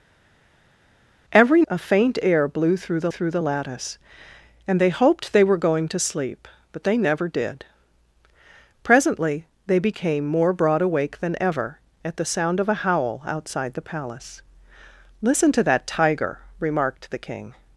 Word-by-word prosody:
Every 245 +10 +8
a 180 - -3
faint 210 +8 +2
air 160 -6 +3
blew 160 +5 0
through 175 -3 -4
the 175 - -2
through 170 0 -3
the 175 +1 -2
lattice, 140 -4 -5 0.7
and 190 -1 +1
they 185 0 +5
hoped 275 - +2
they 205 -2 +7
were 195 0 +3
going 160 -2 0
to 185 - -4
sleep, 145 -7 -4 0.3
but 160 - -13
they 200 +4 +2
never 175 -5 0
did. 170 - -6 1.2
Presently 165 - +3 0.2
they 185 -2 +3
became 170 -8 -2
more 165 +4 +2
broad 160 -2 +1
awake 155 -6 -1
than 170 -2 -3
ever 140 -12 -3 0.3
at 165 +1 -7
the 170 - -3
sound 170 +2 -1
of 200 - -2
a 215 -1 0
howl 130 - -1
outside 135 -4 -6
the 160 - -8
palace. 145 - -11 0.8
'Listen 290 +6 +4
to 235 -4 +2
that 130 -6 +2
tiger!' 155 -2 0 0.2
remarked 145 -5 -3
the 130 - -7
king. 115 0 -13
165 Hz, 155 wpm, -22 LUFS, 150-195 Hz, 1.2 s, Every